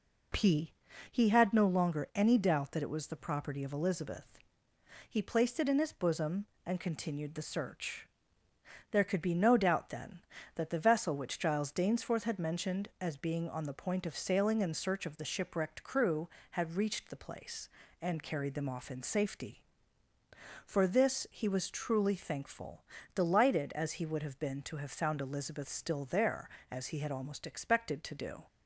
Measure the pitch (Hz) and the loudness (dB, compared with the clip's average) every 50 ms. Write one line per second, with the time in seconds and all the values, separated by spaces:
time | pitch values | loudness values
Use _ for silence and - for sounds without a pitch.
0 | _ _ _ _ _ _ - - - 196 160 151 165 - _ _ _ _ - - | _ _ _ _ _ _ -2 4 4 4 4 4 0 -4 _ _ _ _ -18 -18
1 | - - - - 233 208 214 233 233 202 226 214 208 190 180 185 180 175 151 151 | -18 -4 2 4 6 8 10 8 8 8 8 6 6 6 6 4 2 2 2 -2
2 | - - _ 202 202 226 240 233 180 190 160 143 143 - - 165 147 98 135 156 | -4 -2 _ 4 6 6 6 6 6 4 4 4 2 -2 -2 -2 -2 -2 -2 -4
3 | 147 - 160 - - - 151 143 - - 139 143 139 135 143 143 160 185 180 - | -4 -6 -10 -8 -4 -2 -2 -2 -2 -4 -6 -4 -4 -4 -4 0 0 0 0 0
4 | 156 123 92 - - - _ - - _ _ _ _ _ _ _ _ _ - - | -4 -6 -8 -10 -12 -18 _ -20 -20 _ _ _ _ _ _ _ _ _ -20 -20
5 | - _ - 220 196 - - 226 240 240 - - 302 262 277 277 311 302 - _ | -20 _ -4 -4 -4 2 2 2 2 2 2 0 0 2 4 2 2 0 -2 _
6 | 185 170 160 - 156 151 170 202 202 _ _ _ _ - 185 180 - 180 160 - | 0 0 2 2 -2 -2 -2 -4 -6 _ _ _ _ -4 -4 -2 -2 -4 -4 -4
7 | - 165 143 143 151 147 160 - - - - 165 135 - - _ - - - - | -4 -6 -4 -4 -6 -6 -6 -8 -8 -6 -4 -4 -6 -6 -8 _ -10 -10 -10 -10
8 | - _ _ _ _ _ _ _ _ _ _ _ _ - - - - _ - 202 | -16 _ _ _ _ _ _ _ _ _ _ _ _ -20 -20 -20 -12 _ 2 2
9 | 196 - - 170 151 185 170 175 196 226 247 226 190 180 165 - - - - 117 | 2 4 0 0 0 0 2 4 6 6 6 8 6 4 4 2 0 -6 -10 -10
10 | - - - 170 _ _ - - - - _ - 160 - - 160 160 220 233 - | -10 -12 -14 -18 _ _ -20 -20 -20 -10 _ -6 -4 -2 -2 4 6 6 4 6
11 | - 165 143 143 135 - - - - 165 151 147 147 139 - - 180 202 233 226 | 2 -2 -2 -2 -4 -6 -6 -2 0 0 0 0 -2 -2 0 0 2 2 2 0
12 | - - 233 226 - 233 214 185 170 160 170 165 - 190 180 190 202 - _ _ | 2 0 0 0 0 -2 -2 0 -2 -2 -2 -2 -2 -2 -2 -2 -4 -6 _ _
13 | 185 170 151 139 - 165 165 165 170 165 - 160 156 143 135 - - 185 180 185 | -4 -4 -4 -2 -4 -2 -2 -2 -2 -2 -4 -4 -4 -4 -6 -6 -4 -2 -2 -2
14 | - 170 - - - - 185 196 202 214 220 220 202 170 156 - - 190 190 190 | -2 -4 -6 -6 -2 0 2 2 4 2 2 2 0 0 -2 -2 -2 -2 -2 -2
15 | - 156 151 - 151 - - - 180 - - 170 156 - _ - _ - - 269 | -4 -8 -8 -6 -8 -6 -4 -4 -4 -2 -2 -2 -2 -2 _ -16 _ -2 2 2
16 | 254 185 156 151 165 - - - - _ - 185 170 160 165 185 214 214 - - | 4 4 2 0 -2 -6 -12 -20 -20 _ -2 -2 -2 0 0 0 0 0 -2 -6
17 | - - - - - - - - - - - - - - - - - - - _ | -8 -12 -14 -12 -10 -12 -12 -12 -12 -12 -12 -12 -12 -14 -20 -20 -20 -20 -14 _
18 | 165 180 170 156 - - 170 143 139 143 139 147 143 139 127 123 - - 127 127 | -4 -4 -4 -4 -4 -4 -4 -2 -2 -2 -4 -4 -4 -4 -6 -6 -8 -10 -10 -8
19 | 123 - - 208 208 196 - _ - 104 110 - _ _ _ _ _ _ _ _ | -8 -2 0 0 0 0 -4 _ -12 -12 -12 -18 _ _ _ _ _ _ _ _
20 | _ _ _ _ _ _ - - - - - - - - - 202 190 180 185 254 | _ _ _ _ _ _ -20 -20 -18 -18 -18 -18 -18 -2 2 2 2 4 4 4
21 | 262 262 - - - - - - - 208 190 190 - - - - - - 226 214 | 4 4 2 -4 -8 -10 -8 -4 -2 0 0 0 -2 -4 -8 -10 -2 0 0 2
22 | 202 196 202 180 - - 156 139 139 - - - 92 - - - _ _ - - | 2 2 0 -2 -4 -6 -6 -6 -6 -10 -12 -12 -12 -12 -12 -18 _ _ -20 -20
23 | - - _ - 180 165 175 202 240 277 226 160 143 - - 147 160 151 - - | -20 -8 _ 0 2 4 6 6 6 6 4 2 -2 -2 -4 -4 -4 -4 -2 -6
24 | 170 156 156 151 147 147 131 _ 156 139 135 139 139 - 160 143 147 139 - - | -4 -4 -2 -4 -4 -6 -6 _ -4 -4 -4 -6 -8 -8 -8 -6 -6 -8 -4 -2
25 | 160 156 156 143 139 131 143 143 139 - 151 - 139 - - - - - 160 143 | -2 -2 0 -2 -4 -4 -4 -6 -6 -6 -8 -8 -8 -8 -10 -8 -4 -4 -4 -4
26 | 143 131 - 196 226 180 113 - - - - - - _ - 131 135 - - 147 | -4 -2 0 2 2 2 0 -4 -10 -14 -18 -20 -12 _ -8 -8 -6 -6 -6 -6
27 | 147 147 139 131 139 147 147 - - 175 - - - - 226 226 - - 147 135 | -4 -4 -6 -6 -6 -8 -10 -10 -12 -12 -12 -12 0 2 2 2 2 -4 -6 -6
28 | - - 147 143 - 82 - - - _ _ _ _ | -6 -12 -10 -8 -8 -8 -8 -10 -16 _ _ _ _